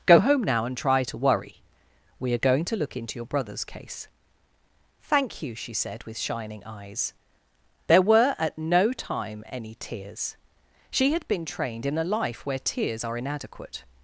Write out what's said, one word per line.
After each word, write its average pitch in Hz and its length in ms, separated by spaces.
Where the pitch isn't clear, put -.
Go - 140
home 254 240
now 120 220
and 127 100
try 135 300
to - 120
worry. 120 440
We 123 140
are 120 60
going 135 260
to 233 100
look 175 200
into 113 220
your 117 80
brother's 113 380
case." - 440
"Thank 277 380
you," 123 140
she - 180
said, 110 320
with 113 120
shining 110 480
eyes. 101 480
There 175 140
were 220 380
at - 180
no 175 360
time 107 560
any 113 260
tears. - 600
She 269 220
had 330 160
been 175 180
trained 120 400
in 143 120
a 160 60
life 185 420
where 135 140
tears 117 460
are 117 140
inadequate. - 680